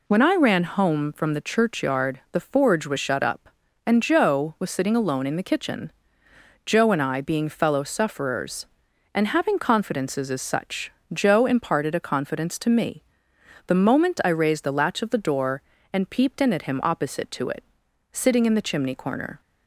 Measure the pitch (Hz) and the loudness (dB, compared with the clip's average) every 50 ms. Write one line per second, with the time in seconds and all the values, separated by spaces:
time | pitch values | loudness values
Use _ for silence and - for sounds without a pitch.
0 | _ _ 208 214 262 330 392 370 294 233 196 175 175 165 - - 196 175 156 147 | _ _ 4 6 6 6 6 6 4 4 4 2 0 -2 0 0 2 2 2 0
1 | 147 147 147 - 165 156 151 147 - - - - 233 226 - - - 143 135 131 | -2 -4 -4 -4 -4 -2 -2 -4 -6 -4 0 0 0 0 -2 -4 -4 -2 0 0
2 | 131 135 131 - _ _ - 175 - _ - 269 285 240 180 160 147 143 139 131 | -2 -2 -4 -8 _ _ -6 -6 -6 _ 0 2 4 4 2 2 0 -4 -6 -4
3 | - - 135 139 131 120 - - _ - _ _ _ _ _ _ _ 226 233 233 | -2 -2 -2 0 0 -2 -4 -6 _ -20 _ _ _ _ _ _ _ 2 2 2
4 | - - 311 320 240 165 143 139 147 160 - _ 185 - - - 180 202 220 240 | 2 2 2 4 4 4 2 0 -2 -4 -6 _ -8 -6 -4 -2 -2 0 0 0
5 | 220 170 139 131 131 135 151 170 190 - 320 - - - - - - 156 _ _ | 0 0 -2 -2 -2 -4 -4 -6 -2 -2 -4 -4 -4 -8 -8 -8 -10 -14 _ _
6 | _ _ _ _ _ _ - - - _ _ _ _ - - 220 226 220 202 156 | _ _ _ _ _ _ -20 -20 -20 _ _ _ _ 2 4 4 4 4 4 2
7 | 139 131 131 135 139 - 160 151 151 151 - - 165 156 147 139 143 - - - | 0 0 -2 -4 -2 -2 -2 -2 -2 -4 -2 0 0 2 2 0 -2 -4 -2 -2
8 | 220 208 - - 139 131 123 101 69 - - - - _ _ _ _ _ _ _ | -2 -2 -2 -6 -4 -4 -4 -4 -6 -8 -10 -14 -14 _ _ _ _ _ _ _
9 | _ _ _ 196 208 202 - 330 349 - 415 349 - - 233 214 190 - 170 139 | _ _ _ -2 -2 0 0 -2 0 0 -2 -2 0 2 0 0 0 -2 -4 -4
10 | 131 131 - 147 135 135 131 135 - - - 131 - _ - - - - _ _ | -4 -4 -4 -6 -4 -4 -6 -6 -4 -4 -4 -6 -4 _ -12 -12 -12 -12 _ _
11 | _ _ 175 - - 202 202 220 254 247 247 233 - - 165 147 147 156 160 170 | _ _ -6 0 4 4 6 6 4 4 2 0 0 0 -2 0 0 0 -2 -4
12 | - - 151 139 143 - 160 151 160 170 - - - 233 233 233 175 - - 151 | -2 -2 -2 -2 -2 -2 -4 -4 -4 -6 -6 -2 0 2 2 2 0 -2 -6 -12
13 | _ _ _ _ _ _ _ _ _ - - - _ - 180 185 196 214 254 302 | _ _ _ _ _ _ _ _ _ -20 -20 -20 _ 0 2 4 4 4 6 4
14 | 339 370 349 - - 180 165 160 160 156 156 151 - 143 139 147 147 170 - - | 4 2 0 -2 -2 0 0 2 2 0 0 0 -2 -2 0 0 0 0 -2 -4
15 | 233 220 - 226 - 165 143 135 131 131 135 135 _ _ _ _ _ _ - 190 | -4 -2 -2 -2 0 -2 0 0 0 -2 -4 -6 _ _ _ _ _ _ -4 -4
16 | 190 _ - - 254 269 _ - 277 254 190 147 - - 131 131 - - 170 _ | -4 _ 0 0 0 0 _ 0 0 0 0 0 -2 -4 -4 -2 -2 -2 -2 _
17 | 147 139 - - - _ - - 123 - - - _ _ _ _ _ _ _ _ | -4 -6 -6 -8 -8 _ -6 -8 -6 -6 -6 -10 _ _ _ _ _ _ _ _
18 | _ _ - - - 262 240 240 233 226 220 208 - - - 151 135 131 131 - | _ _ -12 0 0 2 2 4 2 2 0 0 -2 -2 -4 -2 -4 -4 -6 -6
19 | - 135 - - - - 160 - _ _ _ _ _ | -8 -8 -6 -6 -8 -10 -12 -16 _ _ _ _ _